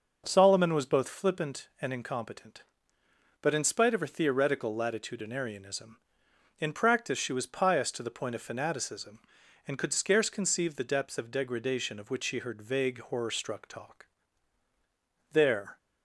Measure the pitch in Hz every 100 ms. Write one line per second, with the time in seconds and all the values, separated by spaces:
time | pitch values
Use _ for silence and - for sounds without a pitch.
0 | _ _ - 190 196 190 175 156 127 139
1 | 123 - 196 180 151 131 - _ 135 127
2 | 113 127 110 107 110 - _ _ _ _
3 | _ _ _ _ 147 151 147 - 233 226
4 | 147 - 156 131 143 139 117 110 117 113
5 | - 120 107 127 123 101 98 - 113 -
6 | _ _ _ _ _ _ 160 - 226 233
7 | - 127 - 131 - - 185 165 120 -
8 | 120 - 131 117 - 120 156 127 - 107
9 | 107 104 _ _ _ _ - 139 156 -
10 | - 202 214 - 185 - 170 143 120 139
11 | 135 - 117 127 131 120 123 127 - 104
12 | 107 131 - 123 120 107 107 135 131 123
13 | - 127 113 - - 101 - 113 107 -
14 | - _ _ _ _ _ _ _ _ _
15 | _ _ _ 156 143 107 98 - _ _